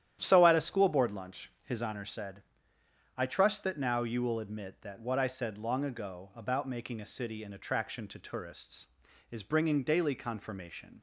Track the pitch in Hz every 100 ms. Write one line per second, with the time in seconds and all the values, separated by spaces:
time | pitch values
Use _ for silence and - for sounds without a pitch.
0 | _ _ - 180 175 160 - 196 190 147
1 | 120 101 92 - - _ - 117 113 104
2 | 98 - 98 95 _ _ _ _ _ _
3 | _ - 131 - 202 - 190 156 131 120
4 | 120 120 123 113 104 107 98 - 104 98
5 | 113 131 131 - 117 101 113 127 143 120
6 | 101 90 98 120 107 131 135 123 - 113
7 | 101 - 120 110 104 98 - 123 113 -
8 | 104 98 - 113 85 - - - - _
9 | - - _ 113 104 156 160 147 127 170
10 | 160 127 120 107 - 95 85 - 90 -